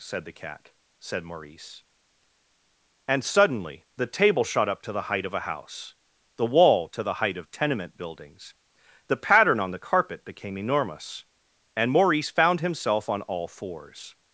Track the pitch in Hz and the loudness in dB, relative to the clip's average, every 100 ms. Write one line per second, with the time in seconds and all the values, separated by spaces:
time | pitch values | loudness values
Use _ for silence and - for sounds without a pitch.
0 | - 98 85 - 78 73 _ _ _ _ | -8 -10 -10 -14 -14 -14 _ _ _ _
1 | - 95 85 82 76 80 - - _ _ | -10 -8 -8 -14 -14 -18 -20 -20 _ _
2 | _ _ _ _ _ _ _ _ _ _ | _ _ _ _ _ _ _ _ _ _
3 | - 135 - 202 202 120 82 69 _ - | -2 -2 0 2 2 2 -8 -14 _ -8
4 | 123 - 208 170 - 127 101 98 - 101 | -6 2 2 2 0 0 0 -2 -6 -8
5 | - 101 95 92 87 76 - - - _ | -4 -4 -4 -6 -6 -10 -12 -16 -16 _
6 | _ _ _ - 117 143 175 104 82 - | _ _ _ -4 2 6 6 6 0 -6
7 | 101 92 107 90 82 - 151 120 85 - | -4 -2 -2 -4 -12 -4 -2 -2 -6 -10
8 | 85 80 73 - - _ _ _ _ _ | -12 -12 -18 -20 -20 _ _ _ _ _
9 | _ 131 - 208 202 117 92 90 - 185 | _ -4 6 8 8 4 0 -4 0 0
10 | - 80 - - 101 98 107 143 110 76 | 0 -8 -14 -12 -10 -6 -2 0 -2 -8
11 | - - _ _ _ _ _ - 120 151 | -14 -16 _ _ _ _ _ -2 2 4
12 | 190 151 147 - 165 180 175 160 117 107 | 4 2 0 2 4 4 -2 -2 0 0
13 | 110 101 - 90 85 - 95 80 73 - | 0 -4 -4 -6 -6 -8 -10 -10 -14 -18
14 | - _ _ | -20 _ _